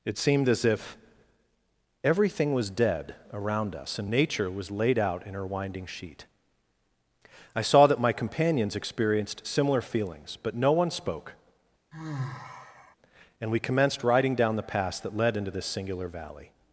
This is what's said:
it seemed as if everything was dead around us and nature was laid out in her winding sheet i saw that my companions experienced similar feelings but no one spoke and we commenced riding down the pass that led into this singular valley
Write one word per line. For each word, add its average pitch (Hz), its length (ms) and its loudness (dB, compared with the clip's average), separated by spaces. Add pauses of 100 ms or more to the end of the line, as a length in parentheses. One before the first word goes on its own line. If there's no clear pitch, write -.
it 104 140 -6
seemed 139 320 4
as 117 160 2
if 107 320 0 (1040)
everything 160 500 2
was 113 180 0
dead 92 440 0 (160)
around 104 440 -4
us - 240 -10
and 101 120 -6
nature 113 420 0
was 95 200 -8
laid 110 280 2
out 95 280 -2
in 98 80 -12
her 98 120 -6
winding 95 400 -6
sheet - 400 -16 (1300)
i 113 80 -2
saw 143 260 10
that 123 120 2
my 120 120 4
companions 123 640 0
experienced 107 680 -2
similar 139 340 2
feelings 92 600 -6
but 107 140 -6
no 131 160 4
one 170 220 2
spoke - 420 -6 (2000)
and 110 100 -4
we 117 80 2
commenced 135 460 2
riding 127 320 4
down 113 180 2
the 107 80 -2
pass 95 380 -4
that 104 160 -6
led 113 180 2
into 101 160 -4
this 92 140 -6
singular 95 420 -6
valley 76 460 -12 (200)